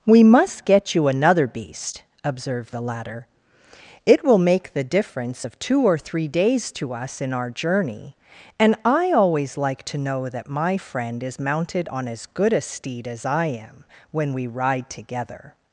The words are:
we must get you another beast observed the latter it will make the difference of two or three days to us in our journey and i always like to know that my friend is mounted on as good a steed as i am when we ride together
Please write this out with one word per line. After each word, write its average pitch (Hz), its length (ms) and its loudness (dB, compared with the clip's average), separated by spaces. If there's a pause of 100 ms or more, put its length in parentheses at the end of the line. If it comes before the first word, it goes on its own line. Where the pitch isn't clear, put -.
we 226 180 10
must 247 420 6
get 196 300 2
you 156 120 4
another 147 380 4
beast - 560 -12 (220)
observed 127 480 -6
the 120 100 -8
latter 117 460 -10 (760)
it 269 180 6
will 247 160 6
make 180 340 2
the 139 100 -2
difference 127 640 -4
of - 160 -10
two 277 240 0
or 185 140 4
three 160 300 -6
days 202 460 0
to 127 200 -8
us 123 260 -10
in 131 140 -4
our 123 160 -4
journey 139 680 -4 (420)
and 220 180 4 (100)
i 330 260 2
always 170 460 2
like 139 280 -4
to - 120 -8
know 135 320 -4
that 120 180 -10
my 160 300 -2
friend 120 440 -6
is 131 160 -8
mounted 160 520 -4
on 131 180 -6
as 117 180 -12
good 214 280 -2
a 156 80 0
steed 123 460 -12
as 117 180 -12
i 156 220 -2
am 113 360 -10 (280)
when 151 220 -4
we 127 140 -6
ride 127 420 -4
together - 680 -10 (180)